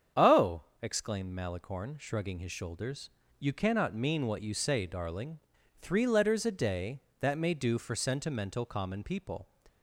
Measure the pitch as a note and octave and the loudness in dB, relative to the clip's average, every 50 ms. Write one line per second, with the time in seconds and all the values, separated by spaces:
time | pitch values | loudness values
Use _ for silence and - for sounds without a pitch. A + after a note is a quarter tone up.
0 | _ _ _ - E3 A#3 D4+ D4 A2 F#2 E2+ D#2+ - _ _ _ - A2 - - | _ _ _ 8 8 10 10 8 6 4 0 -6 -10 _ _ _ -8 -6 -6 -6
1 | - - G#2+ G2 F#2+ F#2 F#2 F#2 F2+ F2+ F2 F2+ - - G2 F2+ G2 C3 D3+ C#3+ | -4 -2 -4 -4 -4 -4 -6 -4 -4 -4 -6 -8 -8 -8 -6 -6 -6 -6 -8 -12
2 | - - A#2 A2 F#2+ G2+ F2+ E2+ F2+ F2 - - G2 E2+ E2 - G2+ B2+ C#3+ - | -8 -4 -4 -4 -2 -4 -6 -6 -6 -8 -8 -6 -8 -8 -6 -6 -6 -6 -6 -8
3 | - - _ _ _ _ _ _ C#3+ C#3 C#3 - - G#3+ A#3 A3 E3+ G#2+ F2+ A2 | -12 -18 _ _ _ _ _ _ -2 -2 0 2 2 2 2 2 0 0 0 0
4 | A#2+ D3 D#3+ D#3 C3+ A2+ G#2+ F2 G#2 G#2+ G#2 - - - C#3+ A#2 F#2 E2+ - F2+ | 0 0 0 0 0 0 -2 -2 -4 -4 -4 -2 0 0 0 0 0 -2 -4 -4
5 | E2+ E2+ E2 F#2+ A#2+ D#3 E3 D3+ _ _ _ _ _ _ _ _ - - E3 G#3+ | -4 -4 -4 -6 -6 -8 -10 -14 _ _ _ _ _ _ _ _ -6 0 2 2
6 | B3 B3+ A3+ G#3 G#3 G#3+ A3+ G#3+ - A#3 G3 - B2+ G#2 F#2 F2+ F2+ G#2+ C3+ C#3 | 2 4 4 4 4 4 2 2 0 -2 -2 0 0 0 0 0 -2 -4 -6 -10
7 | _ _ _ _ - C3+ C#3+ D#3 E3 E3+ F3 C#3+ C3 A#2+ A#2 A2+ - - A#2 - | _ _ _ _ 0 0 0 2 0 0 0 2 2 2 2 2 0 -4 -4 -2
8 | - C3+ B2+ C#3+ - E3 C#3+ A2 G2 G2 - G2+ G2 - - G#2 F#2+ F#2 F#2+ G2+ | 0 -2 -2 -2 -2 -2 -2 -2 -4 -2 -2 -4 -4 -2 -2 -4 -2 -2 -4 -6
9 | G2+ - - G3 _ - F#2 F#2 F#2 _ _ _ _ - _ _ | -6 -6 -6 -6 _ -6 -8 -8 -10 _ _ _ _ -20 _ _